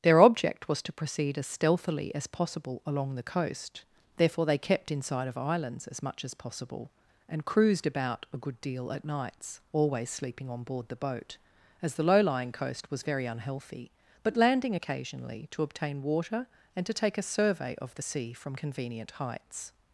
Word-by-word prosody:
Their 165 0 +11
object 230 +2 +9
was 150 -2 +1
to 180 - -6
proceed 150 -2 -2
as 140 - -3
stealthily 165 0 +2
as 145 -2 -2
possible 155 -5 -4
along 140 -2 -1
the 120 - -6
coast, 170 +3 -3 0.3
therefore 165 0 +4
they 150 -2 +5
kept 190 +1 +1
inside 135 -3 -2
of 130 - -7
islands 155 -5 -2
as - - -9
much - - -5
as - - -6
possible, - - -9 0.4
and 155 -1 -4
cruised 215 -6 +5
about 135 -5 -1
a - - -4
good 135 -2 -7
deal 130 -2 -5
at 135 +3 -6
nights, 130 - -6
always 140 -6 +2
sleeping 135 -1 -6
on 120 0 -7
board 125 -1 -6
the - - -6
boat, 135 -4 -5 0.5
as 160 -6 -1
the 160 - +1
low 190 +5 +9
lying 130 -11 +1
coast - - -5
was 140 -3 -4
very 135 -4 -1
unhealthy, 120 +1 -8 0.3
but 220 +1 +1
landing 250 -1 +6
occasionally 65 - -6
to 155 - -1
obtain 145 -1 -4
water 170 - -1 0.3
and 180 -1 -2
to 225 - -1
take 210 -1 +1
a 205 - 0
survey 190 -12 +2
of 120 - -9
the 145 - -6
sea 125 -5 -4
from 135 +2 -9
convenient 130 -5 -6
heights. - - -7
145 Hz, 185 wpm, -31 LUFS, 130-170 Hz, 0.5 s, Their